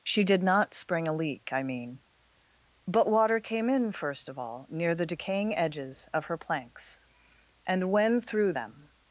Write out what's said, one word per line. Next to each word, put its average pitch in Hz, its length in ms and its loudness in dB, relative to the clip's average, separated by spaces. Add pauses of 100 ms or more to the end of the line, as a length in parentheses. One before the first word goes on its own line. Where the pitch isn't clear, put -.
She - 200 2
did 190 180 4
not 190 320 4
spring 165 340 -2
a 156 60 0
leak, 156 400 -4
I 135 100 0
mean, 127 360 -6 (880)
but 214 220 4
water 220 300 4
came 220 300 -2
in 247 220 2
first 143 380 -6
of 135 100 -12
all 123 320 -8
near 170 260 0
the 170 100 0
decaying 196 500 -2
edges 147 580 -2
of 156 120 -2
her 165 120 -4
planks, - 640 -8 (680)
and 185 260 0
when 226 300 4
through 208 320 0
them. 131 380 -8 (220)